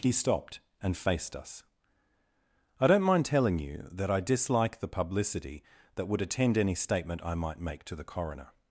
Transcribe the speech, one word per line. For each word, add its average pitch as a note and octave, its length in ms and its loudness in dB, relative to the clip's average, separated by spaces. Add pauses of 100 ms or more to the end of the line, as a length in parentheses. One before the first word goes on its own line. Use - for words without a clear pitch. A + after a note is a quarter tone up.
He B2+ 80 4
stopped - 500 -2 (200)
and F#2 160 0
faced - 380 0
us. - 280 -14 (1160)
"I C3 80 6
don't F#3+ 160 6
mind F#3 220 4
telling A#2+ 340 4
you C#2+ 320 -8
that F#2+ 180 -4
I F#2+ 100 2
dislike A2+ 600 0
the - 80 -6
publicity F2 760 -4 (300)
that F#2 140 -4
would G2+ 160 0
attend A#2+ 340 2
any G2 160 4
statement E2+ 500 -2
I E2+ 120 -4
might D#2+ 240 -4
make D#2+ 240 -8
to - 120 -10
the D2+ 80 -12
coroner." D2+ 480 -8 (180)